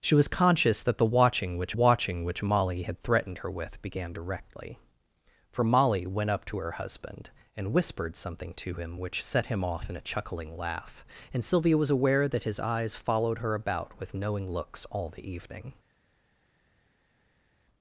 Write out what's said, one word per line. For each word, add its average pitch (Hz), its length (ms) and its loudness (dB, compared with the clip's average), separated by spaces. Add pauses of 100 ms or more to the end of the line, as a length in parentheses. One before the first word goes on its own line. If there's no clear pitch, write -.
She - 120 6
was 147 120 8
conscious 175 540 4
that 120 160 0
the 120 80 6
watching 110 540 2
which 90 160 -4
watching 107 560 2
which 90 160 -4
Molly 95 400 2
had - 180 -6
threatened 113 380 0
her 92 120 -6
with 87 320 -8
began 90 300 -6
directly; - 680 -10 (720)
for 123 140 -2
Molly 113 420 4
went 104 240 -2
up 101 140 0
to - 140 -6
her 85 140 -4
husband, - 580 -8 (260)
and 101 160 -4
whispered 90 460 0
something 87 380 -6
to 90 180 -6
him 85 260 -6
which 90 260 -4
set 123 220 2
him 101 180 -2
off 87 260 -4
in 87 60 -6
a - 60 -8
chuckling 82 560 -6
laugh, 85 480 -8 (260)
and 123 120 0
Sylvia 165 340 4
was 143 140 2
aware 135 360 4
that 120 220 -2
his 104 80 -2
eyes 113 380 -2
followed 113 420 0
her 110 160 -2
about 101 460 -4
with - 160 -8
knowing 98 340 -2
looks - 360 -4
all 90 240 -6
the 82 200 -12
evening. 92 440 -12 (2000)